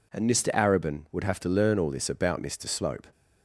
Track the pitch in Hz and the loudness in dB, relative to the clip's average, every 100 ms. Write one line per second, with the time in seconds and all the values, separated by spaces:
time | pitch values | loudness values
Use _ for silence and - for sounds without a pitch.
0 | _ - 113 117 - 107 104 95 78 73 | _ -2 2 2 2 2 4 4 2 -6
1 | 76 90 98 90 87 95 107 104 78 67 | -6 -4 -2 -2 0 2 4 2 0 -2
2 | - - 90 85 69 - - - 82 57 | -6 -2 0 0 -6 -8 -8 -4 -4 -6
3 | - _ _ _ | -14 _ _ _